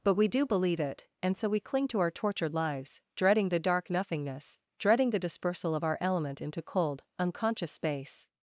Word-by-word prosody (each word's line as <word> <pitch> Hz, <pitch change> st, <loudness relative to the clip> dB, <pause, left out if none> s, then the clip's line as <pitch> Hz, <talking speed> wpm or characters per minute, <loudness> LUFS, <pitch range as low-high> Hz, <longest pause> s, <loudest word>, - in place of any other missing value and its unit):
But 195 Hz, -2 st, +5 dB
we 210 Hz, +2 st, +5 dB
do 265 Hz, +6 st, +2 dB
believe 185 Hz, -6 st, +2 dB
it, 140 Hz, -3 st, -4 dB
and 185 Hz, +1 st, +1 dB
so 215 Hz, -, +1 dB
we 210 Hz, 0 st, +1 dB
cling 270 Hz, +6 st, -1 dB
to 225 Hz, -, 0 dB
our 175 Hz, -2 st, +4 dB
tortured 170 Hz, -4 st, -2 dB
lives, 145 Hz, -4 st, -3 dB
dreading 195 Hz, +1 st, +5 dB
the 175 Hz, -1 st, +2 dB
dark 180 Hz, +1 st, +1 dB
nothingness, 155 Hz, -7 st, -3 dB, 0.2 s
dreading 235 Hz, +4 st, +5 dB
the 205 Hz, -, +1 dB
dispersal 175 Hz, -1 st, -1 dB
of 155 Hz, -, -3 dB
our 155 Hz, -1 st, 0 dB
element 170 Hz, -7 st, -1 dB
into 150 Hz, +2 st, -6 dB
cold, 155 Hz, -6 st, -1 dB, 0.2 s
unconscious 180 Hz, -1 st, -1 dB
space. 145 Hz, -3 st, -4 dB
180 Hz, 190 wpm, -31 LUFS, 155-205 Hz, 0.2 s, But